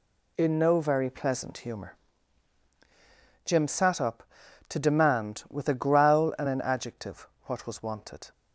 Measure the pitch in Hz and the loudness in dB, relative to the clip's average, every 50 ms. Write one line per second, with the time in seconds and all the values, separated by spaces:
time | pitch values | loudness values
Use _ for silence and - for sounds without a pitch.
0 | _ _ _ _ _ _ _ - 165 160 160 156 160 165 170 170 151 151 139 135 | _ _ _ _ _ _ _ -2 0 0 2 2 4 4 4 2 2 2 0 0
1 | 131 127 - - - 139 127 - - - - - - 117 113 104 90 87 - _ | 0 -2 -6 -4 -2 -2 -2 -2 -6 -12 -14 -12 -10 -10 -8 -8 -10 -14 -16 _
2 | _ _ _ _ _ _ _ _ _ _ _ _ _ _ _ _ _ _ _ _ | _ _ _ _ _ _ _ _ _ _ _ _ _ _ _ _ _ _ _ _
3 | _ _ _ _ _ _ _ _ _ - 175 165 151 143 - - 190 185 175 - | _ _ _ _ _ _ _ _ _ 0 2 2 2 0 0 0 0 0 2 0
4 | 139 117 - _ - _ _ - - - - _ - _ - 156 139 151 147 156 | -2 -4 -4 _ -20 _ _ -20 -20 -20 -20 _ -18 _ -8 0 0 2 4 4
5 | 160 151 131 113 107 107 104 - - - - 143 - - 135 123 - 139 143 143 | 4 4 4 2 -2 -6 -10 -12 -16 -10 -10 -4 -2 -2 -2 -2 0 2 4 6
6 | 147 147 151 156 160 160 - - 151 139 131 131 - 127 131 123 - 123 _ _ | 6 6 6 4 4 0 -2 -4 -4 -4 -4 -4 -2 -2 -4 -4 -6 -12 _ _
7 | - 104 87 - - _ _ _ _ - 127 117 - 120 110 - - 110 110 104 | -12 -12 -12 -12 -18 _ _ _ _ -8 -8 -8 -6 -10 -10 -8 -8 -8 -8 -8
8 | - - - - - - _ _ _ _ | -12 -16 -16 -16 -18 -20 _ _ _ _